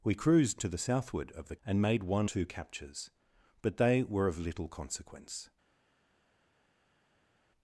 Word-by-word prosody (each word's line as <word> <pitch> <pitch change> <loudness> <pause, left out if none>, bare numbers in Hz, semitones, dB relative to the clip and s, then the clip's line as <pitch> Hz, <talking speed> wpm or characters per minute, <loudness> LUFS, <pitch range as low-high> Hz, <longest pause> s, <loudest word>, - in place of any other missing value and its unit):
We 105 -3 +2
cruised 155 -9 +5
to 105 -4 -2
the 90 -1 -6
southward 125 +7 -2
of - - -14
the - - -10
And 100 +1 +1
made 110 +2 +3
one 100 +3 +1
two 100 -3 -1
captures; 75 -4 -10 0.5
but - - -2
they 125 +1 +5
were 100 -5 0
of 85 -3 -1
little 85 -1 -6
consequence. - - -10
105 Hz, 140 wpm, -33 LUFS, 90-120 Hz, 0.5 s, cruised